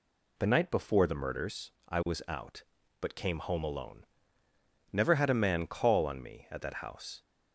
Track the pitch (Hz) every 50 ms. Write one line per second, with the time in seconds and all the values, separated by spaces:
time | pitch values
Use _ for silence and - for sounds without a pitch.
0 | _ _ _ _ _ _ _ _ 104 104 117 151 180 - - 101 - - 110 101
1 | 90 80 80 69 67 65 64 64 78 104 - - - - _ _ _ - - 87
2 | 87 87 82 - - - 80 67 53 - - - - _ _ _ _ _ _ _
3 | - 87 - - - 95 85 76 - - 90 82 78 76 71 69 64 55 50 -
4 | - _ _ _ _ _ _ _ _ _ _ _ _ _ _ _ _ _ - 95
5 | 113 151 165 139 147 135 127 117 107 98 90 85 85 - - - - 120 107 92
6 | 78 73 69 65 62 55 53 58 - - - 78 71 69 - - - 53 - -
7 | - - - - _ _ _ _ _ _